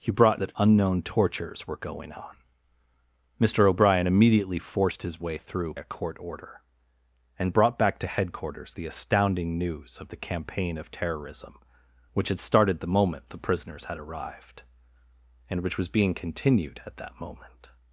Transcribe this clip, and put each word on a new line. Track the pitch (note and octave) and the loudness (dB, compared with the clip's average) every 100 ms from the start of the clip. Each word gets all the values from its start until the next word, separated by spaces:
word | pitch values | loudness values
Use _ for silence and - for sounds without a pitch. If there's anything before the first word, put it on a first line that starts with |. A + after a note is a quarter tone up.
He | - | -2
brought | G#2 A2+ - | 6 6 6
that | F#2+ - | -4 2
unknown | G#2 G#2 G2 F2+ | 6 6 4 0
tortures | - - F#2+ - E2+ - - | 0 2 2 0 -10 -10 -10
were | D2+ | -8
going | E2+ D#2+ D2+ | -8 -10 -12
on. | - - - _ _ _ _ _ _ _ _ _ _ | -14 -16 -20 _ _ _ _ _ _ _ _ _ _
Mister | A2+ - G2+ | 2 6 4
O'Brien | F2+ G#2 F#2 F2+ | 6 6 6 4
immediately | F#2+ A#2 G#2+ F#2+ F2 | 6 6 6 2 -6
forced | - - F#2+ - | -6 0 0 -2
his | F2 E2 | -8 -6
way | E2+ D#2 | -8 -8
through | - F#2 E2 | -6 -6 -4
a | D2+ | -8
court | D2+ - E2+ D#2 | -12 -8 -8 -8
order, | F2 D2+ - - _ _ _ _ _ _ _ _ | -12 -12 -14 -20 _ _ _ _ _ _ _ _
and | F#2 | 0
brought | G#2+ A2+ A#2+ | 4 2 2
back | G#2 - | -2 0
to | F#2+ | -4
Headquarters | - F#2 - D#2 C#2+ D2 | -2 -4 -6 -10 -10 -14
the | - D#2+ | -10 -8
astounding | - - G#2 G2+ F2+ E2+ E2+ | -8 0 2 2 0 -2 -2
news | F2 D2+ - - | -4 -6 -12 -16
of | - | -14
the | - | -14
campaign | - E2+ D#2 - F2+ D#2+ | -8 -8 -6 -6 -4 -6
of | - | -10
terrorism | - F2 D#2 C#2 C2+ - - _ _ _ _ _ | -6 -6 -6 -10 -14 -16 -20 _ _ _ _ _
which | - - | -4 -2
had | F#2+ | -2
started | - A2 G2+ E2 | 4 4 4 0
the | E2+ | 0
moment | G2 G2 D2 _ | 2 2 -2 _
the | - | -10
prisoners | - F2 - D2 - | -4 -4 -4 -12 -10
had | E2 | -10
arrived, | D2+ D#2+ C#2 - - - _ _ _ _ _ _ _ _ _ | -10 -10 -10 -14 -20 -20 _ _ _ _ _ _ _ _ _
and | F2+ | -4
which | F2 - | -4 -4
was | F2+ | 0
being | A2 G2 | 2 2
continued | E2+ E2 - C#3 A#2+ D2 - - | 0 -6 -2 2 2 0 -10 -16
at | - | -14
that | - - | -16 -12
moment. | D#2 - - _ - _ _ | -12 -12 -20 _ -20 _ _